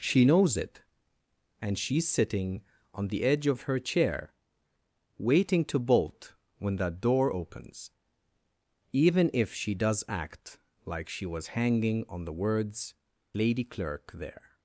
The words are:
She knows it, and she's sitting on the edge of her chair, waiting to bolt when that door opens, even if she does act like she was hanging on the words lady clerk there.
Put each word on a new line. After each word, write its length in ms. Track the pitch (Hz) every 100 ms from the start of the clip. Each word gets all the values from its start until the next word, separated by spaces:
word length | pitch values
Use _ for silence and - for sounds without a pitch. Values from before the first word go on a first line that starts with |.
She 220 | - 131
knows 320 | 123 175 190 95
it, 240 | 80 - _ _ _ _ _ _ _ _
and 160 | 104 101
she's 300 | - 143 165
sitting 560 | - 110 98 92 95 _ _ _
on 180 | - 98
the 140 | 101
edge 220 | 123 147
of 160 | 143 127
her 160 | - 131
chair, 560 | - 180 131 71 - _ _ _ _ _ _ _ _ -
waiting 440 | 107 156 196 175
to 120 | 160 139
bolt 560 | 120 120 80 _ - _ _ _
when 200 | 101 98
that 220 | 90 87
door 300 | 117 131 135
opens, 600 | 92 82 - - - - _ _ _ _ _ _ _ _ _ _
even 380 | 135 165 175 170
if 220 | 123 107
she 220 | - -
does 280 | 95 110 107 -
act 480 | 98 76 - - - _ _ -
like 200 | 82 82
she 200 | - 92
was 260 | 82 -
hanging 500 | 117 120 117 110 110 -
on 160 | 90
the 80 | 82
words 600 | 80 104 110 110 104 - _ _ _ _ 101
lady 280 | 113 120
clerk 460 | 120 - 82 73 - 80
there. 340 | 76 - _ _